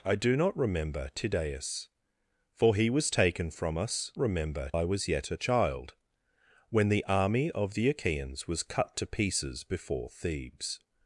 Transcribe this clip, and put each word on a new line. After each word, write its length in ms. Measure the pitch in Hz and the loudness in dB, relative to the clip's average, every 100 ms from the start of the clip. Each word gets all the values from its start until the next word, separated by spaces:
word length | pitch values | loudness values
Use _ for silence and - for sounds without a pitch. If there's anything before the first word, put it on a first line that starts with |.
I 120 | 95 | 0
do 200 | 104 120 | 0 2
not 220 | 131 180 175 | 2 2 0
remember 520 | 123 87 76 71 67 | 0 0 -2 -4 -6
Tydeus, 760 | - 110 95 78 65 - - - _ _ _ _ _ _ | -6 -2 0 -2 -6 -8 -10 -12 _ _ _ _ _ _
for 220 | - 117 | 4 4
he 140 | 104 113 | 6 2
was 200 | 135 - | 2 0
taken 420 | - 90 - 82 | 4 2 2 -6
from 260 | - 85 80 | -4 -2 -2
us 340 | 107 - - - | -2 -4 -8 -2
remember 520 | 123 87 78 71 65 | 0 0 -2 -4 -2
I 100 | 82 | 0
was 240 | 85 101 - | 0 0 0
yet 240 | 73 - | -2 -2
a 40 | 82 | -6
child, 580 | - 123 90 64 64 _ _ _ _ _ _ _ _ | 0 2 2 -2 -10 _ _ _ _ _ _ _ _
when 180 | 110 104 | 4 6
the 160 | 104 - | 4 4
army 420 | 98 98 117 135 | 2 4 2 0
of 220 | - 101 | -2 -2
the 160 | 104 120 | 2 2
Achaeans 580 | 151 92 73 67 67 - | 2 0 0 -4 -8 -6
was 160 | 82 | -6
cut 320 | - - - - | -4 -4 -4 -4
to 80 | 101 | -6
pieces 580 | - 101 - 69 62 | 0 0 0 -6 -10
before 460 | - 92 - 67 60 | -8 -8 -4 -6 -6
Thebes. 680 | - 90 76 64 _ - - _ _ | -6 -6 -4 -8 _ -10 -10 _ _